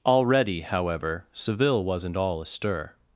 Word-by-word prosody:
Already, 130 Hz, -7 st, +4 dB
however, 85 Hz, 0 st, -3 dB
Seville 115 Hz, +1 st, +2 dB
wasn't 90 Hz, -1 st, -3 dB
all 95 Hz, -4 st, -1 dB
astir. -, -, -4 dB
95 Hz, 115 wpm, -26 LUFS, 85-120 Hz, -, Already